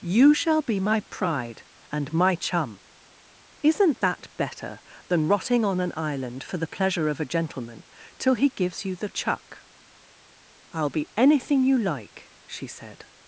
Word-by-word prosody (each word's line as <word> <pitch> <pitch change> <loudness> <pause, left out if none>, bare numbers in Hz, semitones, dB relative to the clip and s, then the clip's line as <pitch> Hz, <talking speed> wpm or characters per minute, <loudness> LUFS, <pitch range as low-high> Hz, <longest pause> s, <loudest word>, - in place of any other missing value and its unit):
You 235 +12 +7
shall 310 0 +2
be 220 -7 -1
my 215 +3 +1
pride 140 - -3 0.3
and 150 +1 -4
my 180 +2 +4
chum. 155 - -3 0.8
Isn't 315 0 +4
that - - -1
better - - -6 0.3
than 165 -4 +2
rotting 220 +4 +2
on 190 -2 0
an 180 -1 -2
island 135 -5 -4
for 180 - -6
the 165 -2 -4
pleasure 190 -5 0
of 150 - -2
a 155 - -1
gentleman, 135 -9 -5 0.3
till 260 -1 +3
he 280 +3 +3
gives 180 -5 -3
you 190 -1 -3
the 205 +3 -5
chuck?" - - -4 1.1
"I'll 155 -3 -2
be 155 - -2
anything 275 +1 +5
you 265 0 +5
like," 160 - -4
she - - -9
said. - - -14
180 Hz, 160 wpm, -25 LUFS, 155-240 Hz, 1.1 s, You